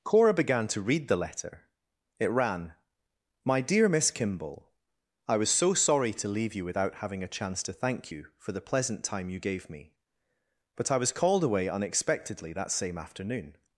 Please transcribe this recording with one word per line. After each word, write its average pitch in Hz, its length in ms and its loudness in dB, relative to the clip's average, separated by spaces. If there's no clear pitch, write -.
Cora 220 300 6
began 127 360 2
to 107 120 -2
read 131 260 0
the 101 80 4
letter. - 500 -6
It 101 140 2
ran: 98 420 -2
"MY 131 160 2
DEAR 202 260 4
MISS 156 220 4
KIMBALL: 82 640 -4
I 117 100 4
was 107 140 2
so 180 240 2
sorry 139 380 4
to - 140 -4
leave 107 280 -2
you 92 100 -4
without 95 300 0
having 98 260 -6
a 90 60 -6
chance 95 340 -6
to - 120 -8
thank - 380 -4
you 76 280 -12
for - 160 -8
the 95 80 -6
pleasant 127 420 -2
time 92 260 -6
you 92 120 -6
gave 95 280 -4
me, 76 280 -16
but - 120 -4
I 135 80 4
was 123 140 2
called 185 320 2
away 101 240 2
unexpectedly 92 880 -4
that 92 180 -6
same 90 260 -4
afternoon. 90 600 -8